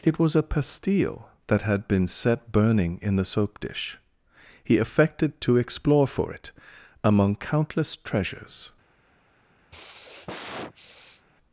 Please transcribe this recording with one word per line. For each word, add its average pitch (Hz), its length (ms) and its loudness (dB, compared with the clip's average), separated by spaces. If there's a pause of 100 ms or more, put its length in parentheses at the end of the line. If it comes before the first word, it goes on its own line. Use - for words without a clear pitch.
It 156 140 2
was 160 180 2
a 156 60 6
pastille - 880 -2 (160)
that 104 160 2
had 101 260 -2
been 95 200 2
set - 440 0
burning 104 520 2
in 101 140 2
the 95 80 2
soap - 340 -2
dish. - 400 -8 (640)
He - 140 4
affected - 640 0
to 120 160 4
explore 143 500 2
for 82 260 -4
it - 200 -14 (520)
among 101 320 4
countless - 640 -2
treasures. - 760 -6 (2750)